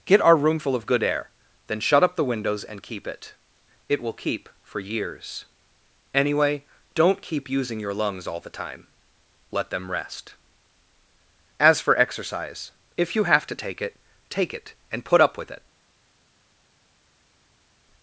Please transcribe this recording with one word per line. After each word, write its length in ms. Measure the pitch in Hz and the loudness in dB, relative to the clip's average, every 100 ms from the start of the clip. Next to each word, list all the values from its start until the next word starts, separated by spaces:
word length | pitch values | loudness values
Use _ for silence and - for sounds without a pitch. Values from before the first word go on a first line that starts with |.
Get 160 | - 190 | 4 6
our 140 | 170 | 8
room 240 | 160 147 160 | 6 4 0
full 180 | 143 123 | 0 -2
of 100 | 107 | 0
good 180 | 123 | 2
air, 280 | 101 76 - _ _ _ - | 2 -2 -6 _ _ _ -8
then 120 | 110 | -4
shut 240 | - 143 | 2 4
up 120 | 170 - | 4 2
the 80 | |
windows 400 | 135 113 107 104 | -2 0 -2 -4
and 180 | - 104 | -8 -14
keep 240 | - 107 92 | -12 -10 -10
it. 280 | - - - _ _ _ _ _ | -12 -16 -20 _ _ _ _ _
It 140 | 143 | -2
will 120 | 120 | -2
keep 360 | 107 165 110 - _ | -4 -4 -6 -8 _
for 180 | _ 104 | _ -10
years. 680 | 98 110 95 71 - - - _ _ _ _ _ _ | -6 -4 -4 -8 -14 -14 -16 _ _ _ _ _ _
Anyway, 520 | 139 143 147 147 147 _ _ _ | 0 2 2 0 -2 _ _ _
don't 280 | - 170 190 | 2 2 2
keep 280 | - 151 127 | -2 -6 -2
using 300 | 135 120 110 | -4 -2 -4
your 140 | 101 | -4
lungs 320 | 101 107 95 90 | -2 -2 -2 -8
all 140 | 85 | -8
the 100 | - | -10
time. 380 | - 82 67 - _ _ _ _ _ _ | -10 -10 -10 -18 _ _ _ _ _ _
Let 180 | 101 - | -6 -4
them 220 | 92 92 | -6 -4
rest. 440 | 90 78 - - - _ _ _ _ _ _ _ _ _ _ _ _ | -6 -6 -14 -18 -20 _ _ _ _ _ _ _ _ _ _ _ _
As 200 | 151 156 | 4 4
for 160 | - 131 | 2 2
exercise, 720 | 123 - 101 92 78 - - _ _ - | 2 -2 -8 -8 -8 -10 -16 _ _ -4
if 180 | 175 220 | -2 0
you 80 | |
have 220 | 175 151 - | 2 2 2
to 80 | - | -10
take 260 | 101 92 | -8 -6
it, 160 | 104 _ _ _ _ | -8 _ _ _ _
take 240 | - 180 | -4 -4
it 200 | - - - _ | -6 -14 -20 _
and 140 | - - | -10 2
put 160 | 170 | 4
up 160 | 156 - | 4 2
with 140 | 82 | -12
it. 100 | - _ _ _ _ _ _ _ _ _ _ _ _ _ _ _ _ _ _ _ _ _ _ _ _ | -12 _ _ _ _ _ _ _ _ _ _ _ _ _ _ _ _ _ _ _ _ _ _ _ _